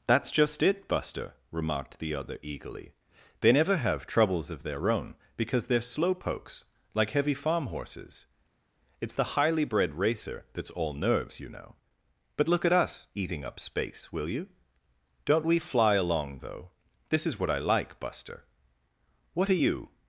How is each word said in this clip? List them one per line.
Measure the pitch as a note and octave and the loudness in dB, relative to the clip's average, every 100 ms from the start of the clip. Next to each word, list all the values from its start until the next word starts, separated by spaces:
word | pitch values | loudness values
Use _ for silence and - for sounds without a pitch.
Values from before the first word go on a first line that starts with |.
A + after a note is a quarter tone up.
| - | 4
"That's | A#2 - | 4 4
just | - D3+ - | 4 4 4
it, | F#3 G3 - | 2 2 -2
Buster," | D2+ - - G1+ - _ | 0 0 -4 -10 -12 _
remarked | E2 D#2+ C#2+ C#2 - | -4 -2 -2 -6 -8
the | D#2+ | -6
other | D2 C2 B1 | -4 -6 -8
eagerly, | D2 C#2 C2+ G#1 G1+ _ _ _ - _ | -8 -8 -10 -12 -14 _ _ _ -20 _
"they | A2+ | 6
never | C3+ D#3+ F#3 | 6 4 2
have | A#2+ D2 - | 0 -2 0
troubles | - G#2 F2+ D2+ | 2 4 2 -2
of | D#2 | -8
their | D#2 C#2+ F2+ | -6 -2 0
own | A2 A#1 - _ - | 0 -4 -16 _ -6
because | A2+ B2 - | -2 0 2
they're | A#2+ | 0
slow | A2+ - F3+ | 0 0 0
pokes, | F3+ - - - - - _ _ | 0 -2 -4 -8 -16 -16 _ _
like | G#2+ A2 | -2 0
heavy | C#3+ C#3+ | 0 0
farm | C3+ D#3 E3+ B2 | -2 -2 -2 -2
horses. | D2+ A#1 - - - - _ _ _ _ _ _ _ | -6 -8 -12 -14 -16 -18 _ _ _ _ _ _ _
It's | A#2 | -4
the | - B2 - | -2 0 2
highly | D#3 D#3+ | 2 2
bred | C#3+ G#2+ F2 | 2 2 2
racer | D2 G#2 A2+ - A1+ - | 2 0 0 -6 -10 -8
that's | - E2+ | -8 -6
all | - D#2 | -4 -4
nerves, | C#2 G2+ G#2 A#1+ - | 0 2 2 0 -10
you | B1+ | -12
know. | G1+ G1+ - _ _ _ _ _ - | -12 -18 -20 _ _ _ _ _ -2
But | D3 | 2
look | E3+ | 2
at | E3+ | 4
us | F3 C3 - - | 2 2 -4 -8
eating | G2+ F#2 D#2+ | -6 -4 -4
up | C2 - | -6 -6
space, | - - B1 - - | -4 -2 -4 -8 -8
will | D#2+ D#2 | -4 -2
you? | A#2 F#3+ _ _ _ _ _ _ _ - | -4 -8 _ _ _ _ _ _ _ 0
Don't | D#3 D#3 | 2 4
we | E3+ | 0
fly | - B2 A2 G2+ | 2 4 6 4
along, | F2+ E2 C#2+ C2+ | 4 0 -2 -8
though? | A#1 G1+ E2+ _ _ _ _ | -10 -10 -14 _ _ _ _
This | D#3 F3 | 0 0
is | G#2+ | 0
what | E2 | 0
I | C#2+ | 0
like, | D#2 A2 - - | 2 0 0 -8
Buster. | A#1+ - - G1+ _ _ _ _ _ _ _ _ _ | -8 -8 -12 -14 _ _ _ _ _ _ _ _ _
What | - G3 | -2 2
are | F3+ | 4
you | B2+ C#2 G#1+ _ | 4 0 -8 _